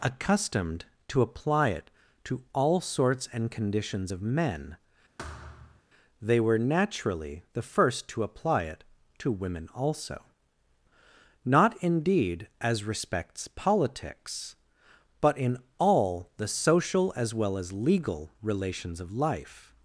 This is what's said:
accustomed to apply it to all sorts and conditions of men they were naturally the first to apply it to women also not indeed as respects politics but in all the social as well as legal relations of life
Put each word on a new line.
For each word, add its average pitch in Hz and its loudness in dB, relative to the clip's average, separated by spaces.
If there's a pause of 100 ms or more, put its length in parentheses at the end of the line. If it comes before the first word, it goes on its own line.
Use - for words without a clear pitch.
accustomed 107 0 (240)
to 127 4
apply 151 2
it 78 -4 (320)
to 127 -6
all 156 2
sorts 131 0
and 113 -2
conditions 101 -2
of 92 -6
men 104 -2 (1500)
they 117 4
were 113 4
naturally 110 -2 (100)
the 117 -6
first - 2
to 113 -4
apply 110 0
it 80 -10 (340)
to 143 -2
women 90 -4
also 135 -6 (1200)
not 151 4
indeed 160 2 (120)
as 117 0
respects - -6
politics - -2 (640)
but 147 4
in 127 0 (200)
all 107 2
the 104 -4
social 185 2
as 113 -2
well 101 0
as 90 -8
legal 107 0 (100)
relations 95 -4
of 90 -10
life 120 -6 (120)